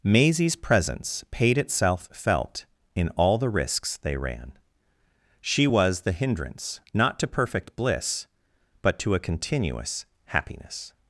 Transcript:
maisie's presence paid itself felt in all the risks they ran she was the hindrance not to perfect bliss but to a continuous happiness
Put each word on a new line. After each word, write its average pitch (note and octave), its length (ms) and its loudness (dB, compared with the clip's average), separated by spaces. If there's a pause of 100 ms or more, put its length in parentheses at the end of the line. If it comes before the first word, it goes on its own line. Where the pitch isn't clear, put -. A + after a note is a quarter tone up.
maisie's D#3+ 520 4
presence - 760 0
paid B2 260 2
itself F#2 540 0
felt - 540 -2 (300)
in F2 140 2
all F2+ 280 2
the B2+ 120 -2
risks - 480 -4
they C#2+ 200 -4
ran B1+ 360 -8 (880)
she - 260 2
was F#2+ 360 4
the G#2 100 -2
hindrance F2 680 -4 (140)
not A2+ 260 0
to D3 80 -2
perfect - 480 -4
bliss A2 520 -4 (540)
but F#2+ 180 2
to G2+ 140 0
a F2+ 60 2
continuous E2 840 -4 (200)
happiness - 680 -8 (180)